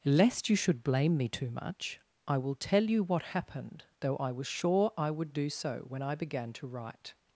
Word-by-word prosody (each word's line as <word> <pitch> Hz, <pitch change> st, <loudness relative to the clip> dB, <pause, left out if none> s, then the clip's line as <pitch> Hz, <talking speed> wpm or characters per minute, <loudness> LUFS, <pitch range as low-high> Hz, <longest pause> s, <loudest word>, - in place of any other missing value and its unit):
"Lest 180 Hz, -, +5 dB
you 215 Hz, -, +7 dB
should 180 Hz, -11 st, +2 dB
blame 140 Hz, +5 st, +4 dB
me 125 Hz, -6 st, 0 dB
too 130 Hz, 0 st, -4 dB
much, -, -, -6 dB, 0.3 s
I 140 Hz, -, +2 dB
will 135 Hz, +1 st, -2 dB
tell 200 Hz, +9 st, +4 dB
you 220 Hz, -1 st, +3 dB
what 175 Hz, -3 st, +1 dB
happened, 170 Hz, -7 st, -7 dB
though 135 Hz, -1 st, -1 dB
I 135 Hz, -2 st, -2 dB
was 135 Hz, +2 st, -6 dB
sure 190 Hz, -, +3 dB
I 150 Hz, -1 st, 0 dB
would 155 Hz, 0 st, -4 dB
do 145 Hz, 0 st, -1 dB
so 145 Hz, -3 st, -5 dB
when 135 Hz, +1 st, -7 dB
I 140 Hz, +2 st, -2 dB
began 140 Hz, -7 st, -5 dB
to 135 Hz, -, -10 dB
write. 120 Hz, -2 st, -11 dB
145 Hz, 210 wpm, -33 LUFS, 135-175 Hz, 0.3 s, you